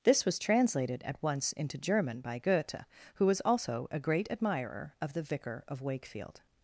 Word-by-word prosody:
This 255 +4 +7
was 185 -2 +2
translated 140 - +3
at 140 +1 -7
once 145 -3 +1
into 145 -2 -5
German 155 - +1
by 120 -1 -6
Goethe, 180 +1 +1 0.3
who 195 - +4
was 195 0 +4
also 165 - +1
a 155 - -2
great 160 +8 0
admirer 160 - -2
of 145 - -3
the 165 - -3
"Vicar 135 -6 -6
of 140 -2 -8
Wakefield." 135 -2 -7
150 Hz, 180 wpm, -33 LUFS, 130-195 Hz, 0.3 s, This